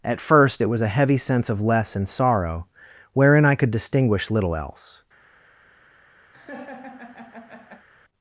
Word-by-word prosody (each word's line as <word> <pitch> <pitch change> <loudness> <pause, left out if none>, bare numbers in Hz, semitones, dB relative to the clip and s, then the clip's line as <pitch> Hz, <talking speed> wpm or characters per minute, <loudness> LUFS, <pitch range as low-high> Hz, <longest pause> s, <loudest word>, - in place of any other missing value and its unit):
At 120 -1 -5
first 145 -4 +3
it - - +1
was 115 +2 -3
a 110 - -1
heavy 140 +5 +1
sense 125 -2 -2
of 105 -2 -4
less 115 -2 -1
and 100 0 -5
sorrow, 95 -7 -2 0.5
wherein 145 +2 +5
I 140 0 +4
could 135 -6 -1
distinguish 115 -2 -1
little 95 -7 -2
else. 75 -4 -12
115 Hz, 125 wpm, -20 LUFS, 100-135 Hz, 0.5 s, wherein